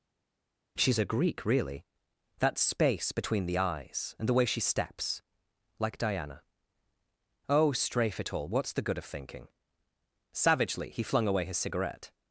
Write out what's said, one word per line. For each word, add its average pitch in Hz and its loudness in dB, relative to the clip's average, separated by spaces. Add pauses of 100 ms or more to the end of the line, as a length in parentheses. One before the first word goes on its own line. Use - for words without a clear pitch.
(760)
She's 117 2
a 107 2
Greek 139 0
really... 92 0 (540)
that - 2
space - 2
between 101 0
the 87 0
eyes, 85 -2
and 110 0
the 123 4
way 123 6
she - -2
steps... - -4 (560)
like 110 -2
Diana... 80 -2 (1040)
Oh, 151 6
strafe 117 0
it - -4
all, 76 -2
what's 117 -2
the 120 -2
good 101 -2
of 82 -8
thinking?' 67 -10 (840)
Savagely 127 2
he 117 -2
flung 117 2
away 95 2
his 87 -6
cigarette. 90 -4 (200)